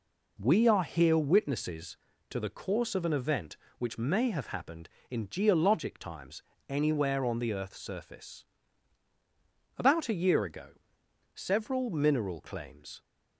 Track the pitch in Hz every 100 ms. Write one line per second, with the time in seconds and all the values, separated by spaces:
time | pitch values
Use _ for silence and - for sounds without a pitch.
0 | _ _ _ - 101 196 233 208 165 -
1 | 170 160 143 196 - 123 - 80 80 -
2 | _ _ _ 123 101 - - 214 233 190
3 | 165 147 127 131 78 - _ _ 120 -
4 | 123 190 254 170 - 87 82 82 82 _
5 | _ 120 101 175 214 170 175 160 117 -
6 | - 78 67 - _ _ - 139 151 151
7 | 139 139 127 117 120 101 98 - - 90
8 | - - - - _ _ _ _ _ _
9 | _ _ _ _ _ _ _ - 233 330
10 | - 185 180 147 92 76 71 - _ _
11 | _ _ _ - - 208 220 262 247 160
12 | 147 139 98 82 - 90 71 71 73 -
13 | _ _ _